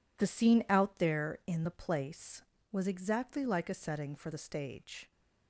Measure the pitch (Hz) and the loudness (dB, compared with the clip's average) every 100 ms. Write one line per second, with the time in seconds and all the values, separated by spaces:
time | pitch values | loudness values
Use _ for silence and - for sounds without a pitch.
0 | _ - 196 - 233 233 - 196 196 - | _ -2 -2 4 6 6 6 4 4 2
1 | 170 156 151 - - 165 165 - - 160 | 2 2 -2 -6 -4 -4 -4 -6 -2 -2
2 | 135 - - - _ _ _ 196 185 185 | -2 -10 -16 -18 _ _ _ -2 -2 -4
3 | 185 220 262 294 262 180 170 185 - 151 | -2 -2 -2 -4 0 0 -2 -8 -6 -6
4 | 143 147 160 160 - 156 139 - - - | -6 -8 -10 -10 -8 -8 -8 -12 -16 -18
5 | - _ _ _ | -18 _ _ _